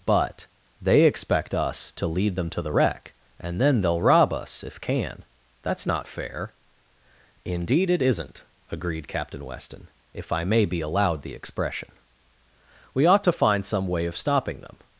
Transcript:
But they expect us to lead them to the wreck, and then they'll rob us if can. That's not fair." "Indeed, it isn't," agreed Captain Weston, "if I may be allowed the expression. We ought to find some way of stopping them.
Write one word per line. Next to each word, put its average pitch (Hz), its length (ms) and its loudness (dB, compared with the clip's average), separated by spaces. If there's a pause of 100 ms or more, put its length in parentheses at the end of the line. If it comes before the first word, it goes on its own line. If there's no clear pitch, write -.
But 90 420 0 (340)
they 101 220 6
expect 98 500 0
us 76 400 -2
to - 140 -2
lead 90 300 0
them 85 160 -2
to - 100 -4
the 76 120 -4
wreck, - 440 0 (260)
and 87 200 -4
then 131 220 4
they'll 85 200 2
rob 123 320 4
us - 300 -6
if - 160 -10
can. 127 440 -4 (380)
That's - 240 -4
not 80 220 -2
fair." 78 460 -8 (920)
"Indeed, 95 460 0
it 170 120 2
isn't," 101 420 0 (260)
agreed 80 380 -4
Captain 78 360 -6
Weston, - 460 -12 (240)
"if - 180 -6
I 82 120 0
may 107 220 4
be 85 140 -2
allowed 80 420 0
the 69 120 -10
expression. - 560 -6 (1040)
We 139 120 4
ought 190 180 6
to 170 80 4
find 104 320 2
some 98 240 0
way 85 180 0
of 85 100 -4
stopping 131 460 -2
them. - 160 -18 (220)